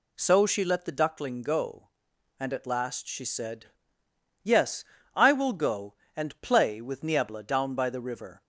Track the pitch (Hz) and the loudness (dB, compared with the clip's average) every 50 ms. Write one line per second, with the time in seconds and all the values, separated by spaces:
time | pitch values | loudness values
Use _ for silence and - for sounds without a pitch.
0 | _ _ _ - - - 180 196 208 202 - 208 190 175 180 175 _ - 143 143 | _ _ _ -4 2 4 6 6 6 4 0 -2 0 0 -2 -2 _ -8 0 0
1 | 156 160 - - 147 135 123 123 123 139 156 156 117 - - - _ _ _ _ | 0 0 0 -6 -8 -6 -6 -6 -2 -2 0 0 -2 -4 -8 -16 _ _ _ _
2 | _ _ _ _ _ _ _ _ 135 131 135 123 - 127 123 123 123 127 - - | _ _ _ _ _ _ _ _ -6 -4 -4 -6 -4 -4 -2 -2 -2 -4 -6 -10
3 | - - - - 127 - - - 120 113 113 110 - _ _ _ _ _ _ _ | -10 -10 -10 -8 -6 -6 -4 -4 -6 -6 -8 -12 -16 _ _ _ _ _ _ _
4 | _ _ _ _ _ _ _ _ _ 196 233 196 135 - - - - _ - _ | _ _ _ _ _ _ _ _ _ 4 4 4 4 2 -4 -10 -12 _ -20 _
5 | _ _ _ - 220 269 294 262 277 262 214 156 151 127 110 104 101 104 _ _ | _ _ _ 4 6 6 6 4 0 0 0 0 0 0 0 -2 -6 -12 _ _
6 | _ _ _ 156 156 147 - _ - - 247 220 151 113 107 110 117 127 135 - | _ _ _ -6 -6 -6 -8 _ -2 4 4 4 6 4 0 -6 -6 -8 -8 -6
7 | - 160 156 143 123 - 107 107 101 - 139 135 139 135 131 123 127 127 120 127 | -2 0 0 0 0 -2 -6 -12 -4 -2 0 0 0 0 -2 -2 -2 -2 -2 -4
8 | 120 123 120 104 110 95 87 - _ | -6 -6 -8 -8 -10 -16 -16 -18 _